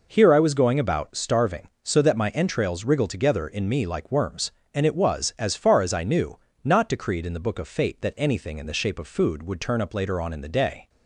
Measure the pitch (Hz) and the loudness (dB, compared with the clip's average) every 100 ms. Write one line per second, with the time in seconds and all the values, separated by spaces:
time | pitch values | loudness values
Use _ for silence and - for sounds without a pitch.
0 | _ - 208 147 160 143 123 135 107 78 | _ 6 8 8 6 4 2 2 0 -2
1 | 76 - - 117 117 85 - _ - 151 | -4 -10 -2 0 0 -4 -14 _ 2 4
2 | 147 113 104 135 180 - 95 87 110 147 | 4 2 -2 0 -2 0 -2 -2 -2 0
3 | 101 92 139 104 76 104 98 139 92 82 | 0 0 0 0 -4 -4 -2 -2 -2 -6
4 | - 143 90 - - _ _ 143 151 165 | -4 -2 -2 -6 -10 _ _ -2 -2 0
5 | 180 73 - - 107 - 220 175 92 90 | -2 -2 -6 -4 -6 0 2 4 2 -2
6 | 90 165 82 - _ _ 131 196 226 - | -2 -2 -2 -10 _ _ 0 0 2 -4
7 | - 87 87 85 104 98 82 - 120 - | -4 -4 -4 -4 -6 -6 -8 -4 -4 -2
8 | 101 - 147 110 - 78 76 78 107 87 | -8 -2 -2 -2 -6 -10 -8 -4 -4 -6
9 | 80 - 165 76 82 90 - 120 101 104 | -8 -2 -2 -2 -8 -8 -4 -4 -2 -4
10 | 98 92 82 78 71 127 117 - - _ | -4 -4 -4 -8 -4 -2 -2 -4 -20 _